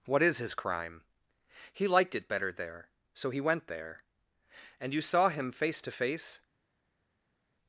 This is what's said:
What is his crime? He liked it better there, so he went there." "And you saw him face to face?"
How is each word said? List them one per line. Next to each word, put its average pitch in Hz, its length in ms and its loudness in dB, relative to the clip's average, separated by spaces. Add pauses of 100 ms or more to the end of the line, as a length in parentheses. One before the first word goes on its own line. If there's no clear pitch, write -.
What 143 180 4
is 156 160 4
his 117 160 -4
crime? 85 480 -4 (680)
He 202 160 -2
liked 180 280 6
it 104 120 -4
better 95 240 0
there, 85 380 -10 (240)
so - 160 -4
he 131 100 -2
went 160 280 0
there." 80 340 -10 (800)
"And 135 140 -4
you 151 80 2
saw 180 260 4
him 143 240 0
face 156 300 -2
to 127 100 -8
face?" - 480 -4 (1300)